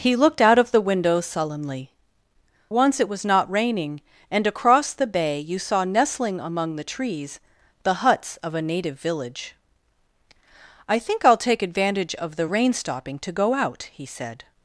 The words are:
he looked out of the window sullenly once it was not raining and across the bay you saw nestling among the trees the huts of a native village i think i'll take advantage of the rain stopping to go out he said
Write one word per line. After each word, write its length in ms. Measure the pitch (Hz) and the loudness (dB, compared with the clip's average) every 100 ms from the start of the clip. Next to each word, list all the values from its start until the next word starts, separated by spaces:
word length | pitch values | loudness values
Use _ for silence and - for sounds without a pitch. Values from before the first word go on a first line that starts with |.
he 140 | 254 | 2
looked 260 | 247 302 - | 4 2 6
out 160 | 220 233 | 6 6
of 140 | 233 | 6
the 100 | 226 | 2
window 400 | 196 190 170 170 | 2 0 2 0
sullenly 680 | 170 170 156 151 147 131 131 _ _ _ _ _ _ _ _ | -2 -4 -4 -4 -8 -8 -12 _ _ _ _ _ _ _ _
once 320 | 226 277 269 | 2 2 4
it 80 | 202 | 0
was 160 | 202 | 0
not 260 | 208 190 135 | 2 2 2
raining 520 | 202 240 214 151 147 _ _ _ | -2 0 -2 -4 -8 _ _ _
and 160 | 208 214 | 0 0
across 460 | - 240 262 285 | 2 4 4 4
the 140 | - 262 | -4 -2
bay 340 | 185 156 147 | 0 -2 -4
you 180 | 151 185 | -6 -8
saw 280 | - 196 185 | -2 -2 2
nestling 540 | 202 277 - 233 180 | 2 0 0 -4 -4
among 360 | 160 170 165 156 | -6 -4 -4 -6
the 80 | |
trees 560 | 151 - 254 160 143 - _ _ _ _ | -10 -6 -6 -6 -10 -14 _ _ _ _
the 220 | 190 180 | -2 2
huts 320 | 247 220 - - | 2 2 -2 -10
of 120 | 170 | -6
a 60 | 160 | -4
native 400 | 160 175 170 135 | -2 -2 -4 -6
village 560 | 165 160 123 135 - _ _ _ _ _ _ _ _ _ _ - - _ - | -4 -4 -8 -12 -16 _ _ _ _ _ _ _ _ _ _ -20 -20 _ -2
i 80 | 226 | -2
think 260 | - 440 | -2 4
i'll 140 | 277 226 | 6 6
take 240 | 247 226 | 2 0
advantage 520 | 185 170 196 196 175 - | 0 0 0 0 -4 -6
of 200 | 165 151 | -8 -4
the 100 | |
rain 280 | 160 208 254 | -2 2 2
stopping 480 | 233 - 127 139 143 | 0 -6 -8 -8 -10
to 100 | - | -8
go 240 | 170 202 | -2 0
out 300 | 269 190 - - | 0 -4 -6 -18
he 120 | - | -16
said 380 | 135 - 120 117 - _ | -16 -12 -12 -12 -20 _